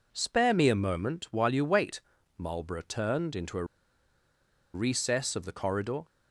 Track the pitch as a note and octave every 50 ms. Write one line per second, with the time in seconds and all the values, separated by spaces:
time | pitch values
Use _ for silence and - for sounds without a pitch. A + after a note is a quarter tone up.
0 | _ _ _ - - - - A#3 A#3+ B3 A3+ F3+ D3+ C3 A2+ G2+ G2 F#2+ F2+ E2+
1 | F#2 A#2+ D#3+ E3+ - - - A2 A2+ A#2 B2+ C3+ D3 D3+ F#3 G#3 - - - -
2 | _ _ _ _ _ _ _ - E2+ D#2+ E2+ E2+ E2 D#2+ F2 E2 - _ - A#2
3 | G#2+ G#2+ B2 D#3 E3+ D#3+ B2 F#2+ E2+ D#2+ - F#2 F2 - _ _ _ _ _ _
4 | _ _ _ _ _ _ _ _ _ _ _ _ _ _ - F2+ A2 B2+ B2+ -
5 | - - A#2+ B2+ C3 - - G#2 F2 F#2 - - - F#2+ F#2+ G2+ G2 - C3 D3+
6 | D#3+ _ _ _ _ _